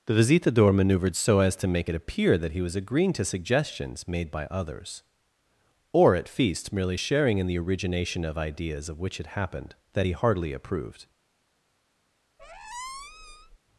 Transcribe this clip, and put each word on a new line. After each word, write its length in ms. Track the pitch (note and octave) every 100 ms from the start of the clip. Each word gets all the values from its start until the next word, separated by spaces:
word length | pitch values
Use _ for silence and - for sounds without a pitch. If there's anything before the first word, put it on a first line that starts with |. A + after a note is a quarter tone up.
| -
The 60 |
visitador 580 | A2 A2+ E3+ - A#2 G2+
maneuvered 420 | G2 F#2+ F#2+ F#2
so 260 | - - G2+
as 140 | F#2+ -
to 100 | F#2+
make 220 | F2 E2+
it 60 |
appear 440 | E2 - - G#3 F#2+
that 140 | D#2+
he 100 | E2+
was 120 | F2+
agreeing 380 | F#2+ F#2+ C#3 F#3+
to 100 | C#3+
suggestions 840 | F#2+ G2 E2+ B2+ D3+ - C2+ A#1+ -
made 240 | F2 D#2+
by 140 | D#2 D2
others, 560 | F#2+ D#2+ A#1 - - _ _ _ _ _ _ _ _ _
or 240 | E3 D#3+ F2
at 120 | -
feast 440 | - A#2 D#2+ -
merely 240 | G2+ F#2
sharing 460 | F2+ - C#3+ C#3 G2+
in 80 | F#2
the 100 | F2
origination 640 | E2+ F#2 F#2 F2 F2 F2+
of 140 | D#2+ D#2
ideas 520 | D#2 D2+ E2 C#2+ D2+
of 100 | D#2
which 200 | F#2 -
it 80 | -
happened 480 | - F#2+ C#2+ - - _
that 120 | -
he 80 | F#2+
heartily 400 | F2 A#2+ F#2+ E2
approved. 540 | C2 - F2+ A1+ - - _ _ _ _ _ _ _ _ _ _ _ _ _ D5 F#5 G#5+ A#5+ C6 C6+ C6+ C6+ C6+ C6+ C6+ - _